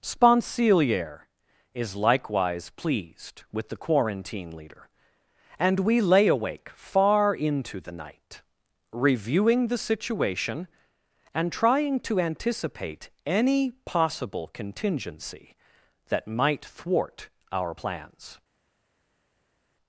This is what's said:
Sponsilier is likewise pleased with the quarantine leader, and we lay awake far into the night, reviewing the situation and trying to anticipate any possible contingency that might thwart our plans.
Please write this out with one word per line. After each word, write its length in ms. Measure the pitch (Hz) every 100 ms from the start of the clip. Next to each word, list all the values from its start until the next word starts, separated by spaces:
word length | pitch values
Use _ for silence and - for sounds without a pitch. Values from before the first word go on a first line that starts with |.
Sponsilier 1300 | - - 240 240 - - 233 185 139 98 80 76 _ _ _ _ _
is 200 | 123 113
likewise 760 | 98 107 131 - 104 90 87 -
pleased 720 | - 165 120 85 - - - -
with 180 | 107 -
the 80 | 110
quarantine 720 | - 151 113 98 92 104 85
leader, 340 | 80 78 - - _ _ _ _ _ _ -
and 200 | 185 190
we 220 | 190 240
lay 260 | 196 190 208
awake 420 | 131 101 73 -
far 640 | - - 196 196 208 208
into 440 | 190 151 143 123 95
the 120 | 87
night, 500 | 87 76 - _ - _ _ _ _ _
reviewing 760 | 120 139 123 104 156 214 240 233
the 100 | 240
situation 920 | - 220 - 208 113 92 - 120 180 _ _ _ _ _ _
and 160 | 160 170
trying 480 | - 226 269 294 269
to 200 | - 202
anticipate 920 | 170 160 233 226 151 - 87 78 - _ -
any 440 | 190 254 277 269 -
possible 640 | - 175 160 - 110 90 80
contingency 1040 | - 101 - 208 151 95 78 - - - _ _ _ _ _ _
that 200 | 101 -
might 380 | 113 143 147
thwart 640 | - - 170 175 85 - - _ _
our 240 | 95 87
plans. 680 | 82 104 87 76 _ - - _ _ _ _ _ _ _ _ _ _ _ _ _ _